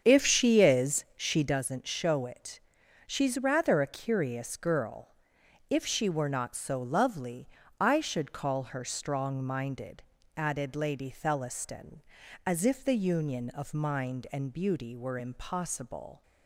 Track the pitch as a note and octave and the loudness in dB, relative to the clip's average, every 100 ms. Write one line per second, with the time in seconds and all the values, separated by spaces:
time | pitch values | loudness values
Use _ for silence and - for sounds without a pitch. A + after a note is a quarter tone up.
0 | A3+ C#4 - - A#3+ A3 F3+ B2+ C3+ D3 | 10 8 8 4 6 10 10 8 2 -2
1 | - - - E3 C#3+ C#3 C3 B2+ - - | -6 -10 -2 0 2 -2 -2 -8 -8 -2
2 | E3+ D3 B2 - - - _ _ _ _ | 0 0 -2 -10 -18 -18 _ _ _ _
3 | - - C4+ B3 C4+ D4+ E4 E3+ C#3 - | -10 0 0 2 2 2 4 4 2 -4
4 | - A3 C3+ A#3 A3+ - E3+ D#3 G#2+ - | -2 0 0 -4 -8 -6 0 0 0 -10
5 | - _ _ _ _ _ _ C#4 - - | -18 _ _ _ _ _ _ -2 0 0
6 | G#3 D#3 D3 C3+ B2 - - C3+ B2 D#3+ | 0 0 0 -2 -4 -8 -6 -4 0 2
7 | B3+ F3+ B2 B2 - - - _ G#3 D4+ | 2 0 -10 -12 -16 -20 -20 _ 2 2
8 | D4+ F3 C3+ - C#3+ C3+ C3 C3+ A#2+ - | 0 -4 -6 -4 -2 -2 -4 -10 -8 -8
9 | - C#3 C3+ C3+ C3 C3 C3+ C3 G2+ - | -4 -4 -2 -4 -4 -4 -4 -6 -12 -16
10 | - _ _ - D3+ C#3+ C#3 C#3 D3+ C3+ | -20 _ _ -4 -2 -2 -4 -2 -4 -4
11 | C3+ - D#3+ D3 B2 - - A2+ - D3+ | -8 -4 0 0 -2 -8 -10 -12 -14 -20
12 | _ - - - - E3+ A3 C4+ - B3 | _ -20 -20 -8 -2 2 2 2 0 0
13 | F#3 E3+ D3+ B2 A#2+ D3 C#3+ D3+ D3+ C#3 | 2 2 0 -4 -6 -8 -6 -2 -2 -2
14 | B2+ B2+ - C#3+ C#3 C#3 G3 F3 A#2 A#2+ | -4 -6 -8 -6 -6 -2 -2 -2 -4 -8
15 | B2+ B2+ B2 B2 - F3+ F3 - B2 C#2+ | -6 -6 -8 -10 -6 -6 -4 -8 -8 -10
16 | - - _ _ | -12 -18 _ _